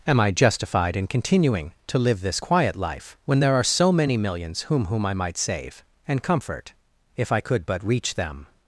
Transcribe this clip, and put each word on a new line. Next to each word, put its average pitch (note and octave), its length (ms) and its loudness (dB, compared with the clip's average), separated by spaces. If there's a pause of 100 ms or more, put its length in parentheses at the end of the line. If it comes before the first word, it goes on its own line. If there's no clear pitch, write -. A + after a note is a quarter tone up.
Am C#3 120 4
I G#2 120 4
justified G2 640 2
in F#2+ 80 -2
continuing B2 680 0 (120)
to - 140 -2
live A#2+ 220 2
this F#2 180 -2
quiet E3+ 400 0
life E2+ 480 -8
when C#3 160 2
there C#3 140 4
are B2 100 2
so F3+ 260 4
many D3 260 2
millions F2 460 -4
whom C#3 220 0
whom G#2 200 -2
I G2 80 -2
might F2+ 240 -4
save - 460 -6 (240)
and C3+ 160 -2
comfort A#2 500 -4 (440)
if A#2+ 160 0
I G#2+ 80 2
could A2 240 -2
but F#2+ 200 -4
reach A#2 300 -2
them?" D2 320 -6 (220)